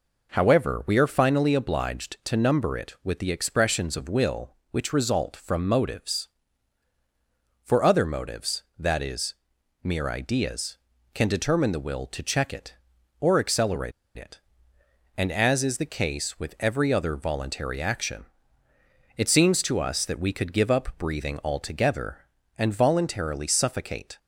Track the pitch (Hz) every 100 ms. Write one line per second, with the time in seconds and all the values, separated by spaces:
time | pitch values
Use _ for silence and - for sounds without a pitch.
0 | _ _ _ - 95 156 95 60 67 107
1 | 143 - 135 143 147 143 107 73 64 64
2 | - - - 113 120 151 92 62 - -
3 | 92 87 92 85 - - 110 - 85 -
4 | 67 113 104 58 62 _ _ - - 151
5 | 120 95 60 - - 87 90 127 85 110
6 | - - - _ _ _ _ _ _ _
7 | _ _ _ _ _ _ - 123 180 180
8 | 85 67 62 57 - - _ - 82 78
9 | 69 62 - - _ _ _ _ 92 82
10 | 69 62 65 127 78 57 - - _ _
11 | _ - 107 98 - 170 131 80 69 67
12 | 65 - - 135 135 - - - _ _
13 | _ _ 156 185 123 - 110 82 64 -
14 | _ - - - _ _ _ _ _ _
15 | _ - 95 87 117 135 135 123 156 -
16 | 82 71 - - 78 - 110 127 143 113
17 | 85 71 80 71 67 - 67 67 85 -
18 | - 53 52 _ _ _ _ _ _ _
19 | _ - 110 156 175 180 - 113 67 -
20 | - 73 95 - 90 98 107 127 - -
21 | 82 76 71 71 78 71 - 78 127 71
22 | 53 - _ _ _ - 110 104 147 170
23 | 170 - 80 71 76 - 131 - - -
24 | - -